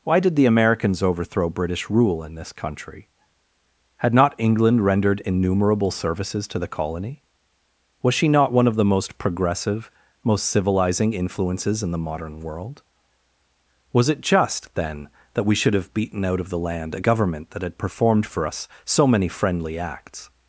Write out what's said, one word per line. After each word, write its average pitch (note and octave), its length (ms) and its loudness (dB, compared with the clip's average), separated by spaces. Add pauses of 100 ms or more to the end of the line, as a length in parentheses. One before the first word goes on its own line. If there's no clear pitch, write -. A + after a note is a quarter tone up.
Why D#3+ 160 2
did F3+ 160 0
the C#3 120 6
Americans A2+ 560 2
overthrow E2+ 480 0
British F2 380 -4
rule G2+ 340 2
in D#2 100 -12
this D#2+ 180 -14
country? - 560 -12 (920)
Had A#2 180 0
not C#3 240 6
England A2+ 440 4
rendered G2 380 2
innumerable G2 720 0
services G2 560 -6
to - 120 -6
the F2 80 -4
colony? F2 540 -8 (800)
Was B2 140 2
she E3 120 2
not D3 240 4
one B2 140 4
of A2+ 100 2
the A2 100 2
most G2 340 0
progressive, F#2 720 -4 (320)
most G#2+ 240 0
civilizing F#2+ 680 0
influences F#2+ 680 -4
in F2 80 -4
the E2+ 80 -4
modern D#2+ 400 -8
world? E2 420 -12 (1120)
Was B2 160 4
it C#3 120 -2
just, - 520 0
then, D2+ 340 -6 (280)
that G#2+ 100 0
we G#2+ 80 4
should G#2 220 2
have F#2+ 180 -4
beaten G#2 320 -4
out F#2 140 0
of F2+ 100 -6
the F2 100 -4
land E2+ 360 -6
a F#2+ 60 -8
government F#2+ 540 0
that F2+ 120 -8
had F2 160 -8
performed G#2+ 480 0
for D#2+ 200 -4
us - 220 -8 (180)
so D3 220 2
many G#2 220 2
friendly E2 500 -4
acts? - 500 -12 (200)